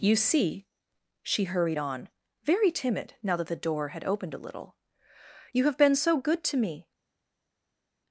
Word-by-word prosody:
"You 210 Hz, +2 st, +6 dB
see," 220 Hz, -, +2 dB, 0.6 s
she 205 Hz, -, 0 dB
hurried 175 Hz, -4 st, 0 dB
on, 140 Hz, -3 st, -5 dB, 0.4 s
very 365 Hz, +5 st, +4 dB
timid, 255 Hz, -8 st, -3 dB
now 190 Hz, -5 st, 0 dB
that 170 Hz, -2 st, -4 dB
the 170 Hz, -, -3 dB
door 150 Hz, -2 st, -3 dB
had -, -, -10 dB
opened 190 Hz, -3 st, -3 dB
a -, -, -7 dB
little, -, -, -12 dB, 0.8 s
"you 255 Hz, +2 st, +2 dB
have 295 Hz, -2 st, +1 dB
been 285 Hz, -1 st, +7 dB
so 305 Hz, +2 st, +3 dB
good 310 Hz, +4 st, -1 dB
to 285 Hz, -, +1 dB
me. 175 Hz, -9 st, -3 dB
210 Hz, 165 wpm, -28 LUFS, -, 0.8 s, been